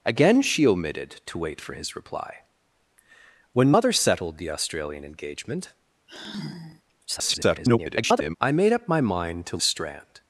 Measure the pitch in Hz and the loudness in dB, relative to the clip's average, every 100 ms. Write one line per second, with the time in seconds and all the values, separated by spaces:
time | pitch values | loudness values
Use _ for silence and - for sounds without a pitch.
0 | - 117 156 254 269 - 139 90 80 73 | -2 4 6 6 4 4 4 4 0 -6
1 | 71 - - 87 80 73 - 80 76 - | -10 -14 -12 -6 -6 -8 -14 -12 -10 -12
2 | - - - - _ _ _ _ _ _ | -10 -10 -10 -14 _ _ _ _ _ _
3 | _ - - _ _ 123 135 190 254 - | _ -20 -20 _ _ 4 6 6 4 2
4 | - 90 87 80 82 76 - 82 73 73 | 2 0 -2 -8 -8 -6 -6 -6 -8 -10
5 | 71 76 73 73 - 160 - _ _ _ | -14 -12 -12 -12 -10 -10 -10 _ _ _
6 | _ - 214 208 156 175 165 - _ _ | _ -18 -14 -12 -10 -12 -16 -20 _ _
7 | - - - - 98 82 120 113 80 - | -10 -6 -4 0 0 2 2 2 2 -2
8 | 120 - - - 131 151 202 233 - 160 | 2 2 2 -2 0 2 2 2 0 0
9 | 120 90 85 85 85 90 - - 78 71 | 2 0 -2 -6 -8 -4 -4 -4 -10 -12
10 | - - | -20 -20